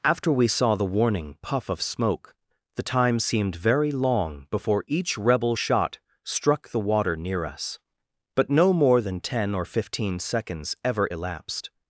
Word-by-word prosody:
After 170 Hz, 0 st, +3 dB
we 125 Hz, -4 st, +4 dB
saw 115 Hz, 0 st, +3 dB
the 100 Hz, -3 st, -1 dB
warning 100 Hz, -10 st, 0 dB
puff -, -, -4 dB
of -, -, -2 dB
smoke, -, -, -2 dB, 0.4 s
the -, -, -3 dB
time 125 Hz, -2 st, +2 dB
seemed 105 Hz, -5 st, 0 dB
very 125 Hz, -, +2 dB
long 105 Hz, -, -1 dB
before 105 Hz, -1 st, 0 dB
each 170 Hz, +4 st, -1 dB
Rebel 120 Hz, +2 st, +3 dB
shot 115 Hz, -, 0 dB, 0.2 s
struck 145 Hz, 0 st, 0 dB
the 115 Hz, -, -1 dB
water 105 Hz, -4 st, +1 dB
near 90 Hz, +1 st, -3 dB
us; 75 Hz, -, -6 dB, 0.6 s
but 135 Hz, -, +3 dB
no 165 Hz, +7 st, +6 dB
more 130 Hz, -8 st, +5 dB
than 95 Hz, -4 st, -5 dB
ten 100 Hz, -4 st, -2 dB
or 90 Hz, -2 st, -2 dB
fifteen 95 Hz, -4 st, -3 dB
seconds 90 Hz, -9 st, -4 dB
ever 110 Hz, -6 st, +1 dB
elapsed. 85 Hz, -1 st, -6 dB
110 Hz, 160 wpm, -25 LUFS, 95-125 Hz, 0.6 s, no